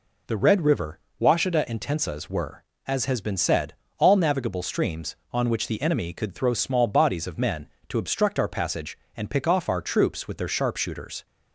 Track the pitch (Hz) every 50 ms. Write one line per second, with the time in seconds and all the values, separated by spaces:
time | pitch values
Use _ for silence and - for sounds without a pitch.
0 | _ _ _ _ _ - 117 101 107 147 202 190 151 147 143 98 82 78 78 _
1 | _ _ _ _ 117 127 165 165 - 190 165 156 131 - 117 107 - - 147 151
2 | - 90 76 76 - - 92 90 78 69 - - _ _ _ _ _ - 135 135
3 | - - 131 113 95 107 101 92 - - 147 90 76 78 - _ _ _ _ _
4 | 151 175 208 202 175 151 139 135 113 110 92 90 87 - - - 156 95 78 80
5 | 80 - - _ _ _ - 120 123 120 113 110 - - 117 98 135 165 170 113
6 | 87 85 85 - 113 101 - - 131 123 120 - - - 131 123 123 110 101 143
7 | 160 135 95 82 - 90 80 95 123 110 85 76 73 - _ _ _ _ - 117
8 | 92 - - - 208 - - - 113 101 - - 87 85 - 85 78 - - _
9 | _ _ _ - 107 - - 139 - 160 180 185 - - 95 90 - - - 220
10 | 143 98 - - - - 85 - 92 85 - - 139 123 110 - - 90 78 73
11 | 73 - - - _ _ _ _ _ _